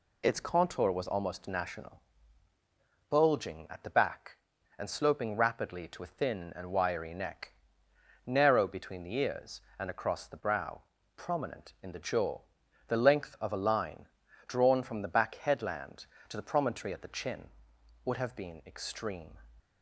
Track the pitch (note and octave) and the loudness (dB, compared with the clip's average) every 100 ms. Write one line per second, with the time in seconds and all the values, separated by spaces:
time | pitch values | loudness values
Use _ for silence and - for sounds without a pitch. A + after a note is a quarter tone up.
0 | _ _ A#2+ - - E3+ F3 - G#2+ F2+ | _ _ 0 0 0 2 2 2 2 2
1 | F#2 G2+ G2 - - F#2 F2 - - - | 0 0 -2 -4 -4 -4 -4 -10 -14 -20
2 | _ _ - _ _ _ _ _ _ _ | _ _ -20 _ _ _ _ _ _ _
3 | _ D3 D#3+ D3 G2 D#2+ E2 - - A#2+ | _ 6 6 4 -2 -10 -14 -14 2 4
4 | F#2+ - - - _ _ _ - - - | 4 0 -18 -20 _ _ _ -10 -8 0
5 | D3 C#3+ A2+ G#2 A#2 - G#2 F2+ D#2+ - | 2 2 -2 2 2 2 -6 -6 -10 -12
6 | F2 _ C#3 G2+ E2+ E2 F2+ F#2+ F2+ E2+ | -14 _ -2 -2 -8 -10 -2 2 2 0
7 | E2 F2 F2+ - - _ _ _ _ _ | -6 -6 -6 -8 -18 _ _ _ _ _
8 | _ _ - C3 C#3+ B2 F#2+ F2+ - F#2 | _ _ -2 4 6 6 4 -2 -10 -10
9 | F2 A#2 B2+ - - - _ - F#2+ - | -6 -2 -2 -4 -12 -18 _ -8 -8 -4
10 | G#2 E2+ - D#2 G#2 G#2 E2+ - _ _ | -4 -4 -6 -6 -2 0 -2 -10 _ _
11 | _ - - E3+ G#2 - - _ F#2+ E2+ | _ -14 -6 -4 -4 -10 -16 _ -12 -8
12 | - A#2+ F#2 - _ _ _ _ _ A#2 | 0 0 0 -2 _ _ _ _ _ 6
13 | B2+ D3 - - G#2+ G2+ G2+ A2 E2+ - | 8 6 0 -6 -4 0 2 2 0 -8
14 | - _ _ - - B2 B2+ C3 B2+ A2 | -20 _ _ -20 -6 4 6 6 0 -6
15 | G2+ A2+ A2 - - C3 G2+ D#2+ C2+ - | 0 2 2 -2 -2 0 -2 -6 -10 -16
16 | - - - G#2+ - D3+ C3+ A2 G#2 E2+ | -20 -20 -10 -10 0 2 2 -2 -6 -8
17 | - - B2+ D#2+ - - - _ _ - | -8 -6 -6 -6 -12 -20 -20 _ _ -8
18 | B2+ A#2+ B2+ A#2+ F2+ E2 F#2+ - - - | -4 -2 -4 -4 -10 -10 -16 -12 -10 -6
19 | A2 F2+ D#2+ - - - _ _ | -6 -6 -12 -18 -20 -20 _ _